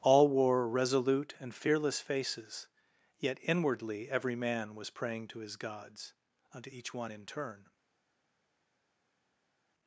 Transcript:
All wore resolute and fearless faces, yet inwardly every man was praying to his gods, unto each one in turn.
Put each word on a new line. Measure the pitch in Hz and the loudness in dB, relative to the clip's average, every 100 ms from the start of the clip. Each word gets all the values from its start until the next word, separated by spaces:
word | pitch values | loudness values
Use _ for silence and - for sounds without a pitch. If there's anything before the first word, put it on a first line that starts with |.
All | 135 135 147 | 8 8 8
wore | 135 131 127 120 | 6 4 4 2
resolute | 123 127 135 123 135 147 - | 0 2 2 4 2 0 -10
and | 131 | -12
fearless | - 147 151 147 127 | -4 2 2 2 -2
faces, | - 139 131 - 110 - - _ _ _ _ _ | -4 -2 -2 -8 -10 -14 -16 _ _ _ _ _
yet | 135 135 | -4 -2
inwardly | - 170 156 113 113 104 127 | 0 2 2 0 -4 -6 -4
every | 131 127 | -2 -2
man | 120 120 117 107 | -2 -2 -2 -4
was | 107 101 | -10 -12
praying | - 123 113 110 | -6 -6 -6 -8
to | 117 | -12
his | 107 | -12
gods, | 101 113 107 - 110 - _ _ _ _ | -10 -10 -10 -14 -18 -20 _ _ _ _
unto | 127 117 | -16 -14
each | 123 - | -14 -10
one | 123 117 | -8 -8
in | 107 | -10
turn. | 101 151 135 101 98 _ _ _ _ _ _ _ _ _ _ _ _ _ _ _ _ _ _ _ _ _ | -10 -8 -8 -10 -20 _ _ _ _ _ _ _ _ _ _ _ _ _ _ _ _ _ _ _ _ _